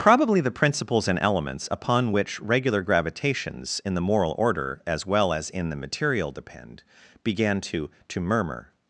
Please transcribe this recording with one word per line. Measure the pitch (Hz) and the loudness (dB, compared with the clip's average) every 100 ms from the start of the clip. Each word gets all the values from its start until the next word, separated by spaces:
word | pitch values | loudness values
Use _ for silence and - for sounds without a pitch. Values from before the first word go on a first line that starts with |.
Probably | 208 247 269 196 | 6 6 6 4
the | 127 | 2
principles | - 147 143 113 113 98 | 2 0 2 0 0 2
and | 90 | 2
elements | 101 95 71 67 - | 2 2 -2 -8 -6
upon | - - 123 120 | -6 0 0 2
which | 101 98 - | 0 0 -6
regular | 104 123 131 104 | 0 0 2 0
gravitations | 90 87 80 - 143 131 - - - - | 4 2 2 -2 -4 -2 -6 -10 -8 -6
in | 98 | -2
the | 90 | 0
moral | 90 107 82 - | 2 2 2 2
order | 117 82 67 69 - | 0 0 -4 -6 -4
as | 78 95 | -4 0
well | 101 95 | 2 2
as | 80 80 | 0 -4
in | 92 82 | -4 -4
the | 73 | -4
material | 73 - 151 120 76 | -8 -4 -2 -2 -4
depend, | 67 - - 58 - _ _ - _ | -8 -16 -18 -18 -20 _ _ -20 _
began | 117 104 107 98 | -4 0 2 0
to | - 82 73 _ - | -2 -4 -6 _ -8
to | - | -4
murmur. | 87 113 87 60 - _ | 0 0 0 -6 -14 _